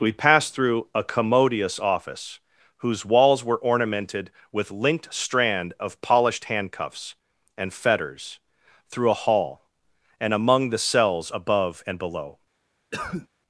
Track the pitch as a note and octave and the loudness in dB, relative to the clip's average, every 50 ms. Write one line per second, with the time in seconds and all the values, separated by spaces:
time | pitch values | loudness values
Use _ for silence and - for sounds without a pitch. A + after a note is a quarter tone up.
0 | A2 A2 G#2+ - - D3 D#3 D3+ C#3+ - - - C3 B2 A#2 A2+ - _ _ A2 | 0 -2 -2 2 6 6 6 6 4 0 -4 -2 0 0 0 -2 -4 _ _ -6
1 | G2+ - - B2 A2+ A2 A#2+ B2+ C3+ C3 B2 G#2+ G2 F#2 - - A2 G2+ F#2+ E2+ | -6 -2 -2 -2 0 4 4 4 4 4 2 0 -2 -4 -4 -2 -2 -2 -2 -2
2 | - C2+ B1+ - - - - - _ _ _ _ _ _ _ _ - B2 A2+ G2 | -4 -12 -14 -14 -14 -16 -18 -20 _ _ _ _ _ _ _ _ -4 -4 -4 -4
3 | - G2+ A2+ A#2+ C3+ C#3 C#3 B2+ B2 A#2 A#2 A2 - B2 A#2+ A#2+ A#2+ A2 G#2 G2+ | -2 2 4 6 6 6 4 2 0 -4 -4 -2 0 0 0 2 0 -2 -2 -4
4 | G2+ - - G2+ F#2+ - _ _ _ _ - G#2 G2+ - G2+ G2+ A#2 C#3+ E3 D#3+ | -6 -6 -8 -10 -10 -10 _ _ _ _ -4 -4 -4 -4 -6 -2 0 0 0 0
5 | - - - - - - - B2+ A#2+ A2+ G2+ F#2 F2 F2 - - G#2 G2 - _ | -6 -12 -10 -10 -6 0 0 2 2 2 0 -2 -4 -6 -8 -8 -8 -8 -8 _
6 | - - A#2+ B2 A#2+ A#2 - - - - A2+ G#2 G2 F2+ - - D#2 C2+ - - | 0 2 2 4 4 2 0 -2 -8 -4 -4 -4 -4 -6 -8 -8 -10 -8 -8 -14
7 | - - - _ _ _ _ _ _ _ _ - F#2+ F#2+ - - - B2 A2 - | -14 -14 -16 _ _ _ _ _ _ _ _ -8 -8 -8 -8 0 2 2 2 2
8 | D#2+ C#2 C2+ C#2 - - - _ _ _ _ _ _ _ _ _ _ _ - B2 | 0 -8 -10 -14 -16 -18 -18 _ _ _ _ _ _ _ _ _ _ _ -6 0
9 | A#2+ A#2 G#2 - - - A2 G2+ F2+ C#2 C2+ _ _ _ _ _ _ _ _ _ | 2 2 2 2 2 2 2 2 2 -2 -8 _ _ _ _ _ _ _ _ _
10 | _ _ _ _ A2+ G#2+ G#2+ G#2+ A2 B2 B2+ C3 C3+ B2 A2+ G#2+ - - - B2 | _ _ _ _ -2 0 0 2 4 4 4 4 4 -2 -4 -4 -4 0 2 2
11 | A2+ G2+ F2+ E2+ D#2+ - - G#2 F2+ A2 G#2 G2+ F#2+ F2+ E2+ - - G#2 F#2 E2+ | 4 2 0 -2 -6 -8 -10 -8 -2 0 0 0 0 -2 -4 -8 -10 -10 -8 -8
12 | F#2 F2 E2 E2 D2 C#2+ - _ _ _ _ _ _ _ _ _ _ _ - - | -8 -8 -8 -8 -10 -10 -16 _ _ _ _ _ _ _ _ _ _ _ -12 -10
13 | - - - E3+ - _ _ _ _ | -10 -10 -10 -10 -12 _ _ _ _